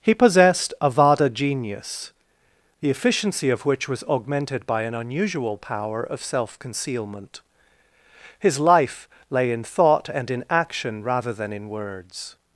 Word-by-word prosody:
He 220 - +5
possessed 185 -7 +6
a 145 - +4
vada 145 +1 +5
genius, 125 -4 -5 0.7
the 145 - 0
efficiency 195 - +1
of 125 - -3
which 140 -1 0
was 130 -5 -5
augmented 140 +1 -3
by 110 -1 -1
an 115 +1 -5
unusual 125 - -3
power 105 +3 -6
of - - -8
self 115 -7 -4
concealment. 110 -6 -8 1.0
His 180 -9 +2
life 170 -5 +4 0.2
lay 125 -2 +1
in 115 -1 -4
thought 155 +6 +3
and 130 -2 -5
in 125 -1 -4
action 125 -10 -1
rather 125 0 -2
than 105 -1 -7
in 105 +1 -11
words. 100 -4 -10
130 Hz, 145 wpm, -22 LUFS, 110-145 Hz, 1.0 s, possessed